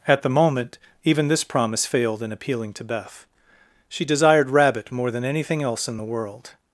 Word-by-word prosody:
At 140 -1 +4
the 140 - 0
moment, 135 -4 +1 0.2
even 155 -2 +3
this 160 0 +2
promise 115 -4 0
failed 115 -2 -1
in 110 - -7
appealing 115 -2 -6
to - - -12
Beth. 115 -3 -9 0.6
She 175 - -5
desired 155 -2 +5
rabbit 135 -6 +3
more 125 0 -3
than 120 +1 -5
anything 150 +3 -2
else 120 -5 -2
in 120 -3 -7
the 110 - -9
world. 110 -2 -8
130 Hz, 185 wpm, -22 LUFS, 115-150 Hz, 0.6 s, desired